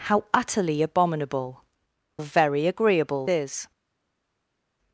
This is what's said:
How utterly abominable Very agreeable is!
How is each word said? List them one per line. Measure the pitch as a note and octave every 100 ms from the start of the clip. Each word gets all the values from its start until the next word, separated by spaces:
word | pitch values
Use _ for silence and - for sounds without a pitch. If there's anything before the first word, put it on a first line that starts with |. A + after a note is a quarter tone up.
How | - G#3 -
utterly | - A#3+ A3+ F3 D3+
abominable | D#3 F3+ F3 D#3 C#3 C#3 B2+ B2+ _ _ _ _ _ -
Very | D3 F3 D3+ C#3+ E3+
agreeable | F#3 A3 F3 D3 C#3 C3+
is! | E3+ C#3 - - _ _ _ _ _ _ _ _ _ _ _ _